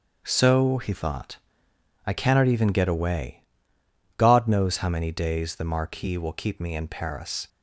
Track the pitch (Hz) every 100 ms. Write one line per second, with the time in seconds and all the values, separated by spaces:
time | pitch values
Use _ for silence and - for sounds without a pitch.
0 | _ _ - - 127 131 131 131 - 95
1 | 80 69 - - _ _ _ _ _ _
2 | - 101 127 135 127 117 110 95 90 82
3 | 85 85 65 - _ _ _ _ _ _
4 | _ - 117 120 113 101 92 - 92 85
5 | 82 80 82 82 82 - 82 80 78 -
6 | 95 90 80 - 110 - 87 80 80 -
7 | 82 151 - - - _